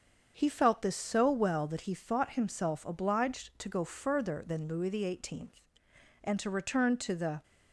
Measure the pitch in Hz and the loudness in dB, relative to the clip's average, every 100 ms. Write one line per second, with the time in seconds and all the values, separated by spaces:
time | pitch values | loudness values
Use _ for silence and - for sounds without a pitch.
0 | _ _ _ - 294 - 247 220 196 - | _ _ _ 0 0 6 4 6 -2 -2
1 | - 226 262 262 202 156 151 160 - 180 | 0 4 4 4 2 2 0 -4 -4 -8
2 | - 233 277 - 214 - 170 151 - 170 | -2 0 0 0 -2 0 -2 -2 -6 -4
3 | 190 214 262 254 - _ 208 190 165 - | 0 2 0 -2 -12 _ -4 -2 -4 -4
4 | 269 285 202 147 175 165 156 165 185 214 | 0 0 0 -6 -4 -6 -4 -2 -2 -2
5 | 190 180 - - - - _ _ _ - | -4 -4 -8 -10 -12 -18 _ _ _ -20
6 | - _ - 208 208 190 190 254 247 247 | -20 _ -4 -2 0 -2 0 2 4 2
7 | - 175 170 151 _ _ _ | 0 -2 -2 -4 _ _ _